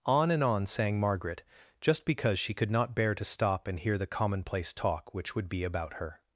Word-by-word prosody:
On 150 +6 +5
and 160 -4 +3
on 110 -6 +2
sang 105 0 +2
Margaret, 100 -5 -1 0.4
just 155 0 +3
because 115 - +1
she 110 - 0
could 110 +1 -1
not 120 +1 +1
bear 110 -1 +3
to 105 - -6
stop 100 -3 +2
and 95 -2 -4
hear 105 0 0
the 100 -1 -4
commonplace 95 -4 -2
talk - - -3
which - - -6
would 105 -5 -4
be 90 0 -4
about 85 -3 -4
her. - - -9
105 Hz, 215 wpm, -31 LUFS, 95-115 Hz, 0.4 s, On